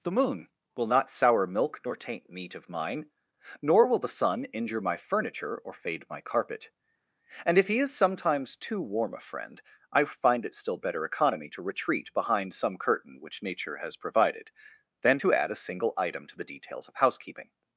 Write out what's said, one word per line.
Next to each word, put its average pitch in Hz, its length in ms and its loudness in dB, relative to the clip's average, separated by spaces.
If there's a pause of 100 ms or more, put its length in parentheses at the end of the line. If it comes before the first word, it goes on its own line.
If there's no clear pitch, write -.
The 175 80 -2
moon 180 360 0 (280)
will 120 120 0
not 123 240 4
sour 117 340 6
milk 104 400 -2
nor 127 100 -4
taint - 320 -12
meat 90 280 -12
of - 140 -14
mine, 92 380 -4 (540)
nor 185 260 6
will 240 120 2
the 123 80 -2
sun 110 380 0
injure 110 360 -4
my 87 160 0
furniture - 600 -4
or - 160 -12
fade 82 360 -8
my 73 120 -10
carpet, - 500 -2 (760)
and 175 140 6
if 190 80 4
he 208 100 0
is 277 180 0
sometimes 175 600 2
too - 260 -6
warm 107 320 -2
a - 60 -12
friend, 60 420 -12 (300)
I 147 120 4
find 123 400 2
it - 120 -6
still 92 220 -4
better 80 280 -4
economy 80 440 0
to - 120 -12
retreat 98 520 -4
behind 98 420 0
some 98 220 -2
curtain 71 420 -2
which 78 240 -12
nature 87 340 -6
has 78 200 -8
provided, 90 520 0 (520)
than 135 180 4
to 175 160 2
add 78 180 2
a 107 60 -4
single 95 400 -2
item 80 300 -2
to - 100 -20
the 82 80 -10
details 69 420 -14
of - 100 -20
housekeeping. - 540 0 (260)